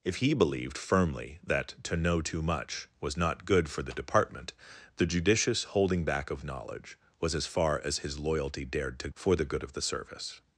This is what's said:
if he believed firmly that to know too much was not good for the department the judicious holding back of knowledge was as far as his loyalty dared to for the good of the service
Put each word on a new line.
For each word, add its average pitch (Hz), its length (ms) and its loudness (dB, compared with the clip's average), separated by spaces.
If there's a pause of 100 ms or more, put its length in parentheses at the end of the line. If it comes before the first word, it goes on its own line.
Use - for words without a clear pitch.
if 92 140 -2
he 139 160 2
believed 69 460 0
firmly 76 640 0
that 71 400 -2
to - 120 -2
know 85 260 2
too 80 200 -4
much 80 460 -4 (120)
was 73 160 -6
not 85 300 -2
good 90 240 4
for - 140 -6
the 65 80 -6
department - 640 0 (440)
the 92 80 6
judicious 90 600 4
holding 92 380 2
back 71 280 -2
of 73 120 -6
knowledge 65 540 -10 (220)
was 82 160 0
as 76 100 0
far 78 340 2
as 73 200 -4
his 71 180 -6
loyalty 73 480 -2
dared 67 340 -4
to 78 140 -8
for 92 220 4
the 78 80 0
good 71 180 -2
of 67 120 -10
the - 80 -6
service - 580 -8 (180)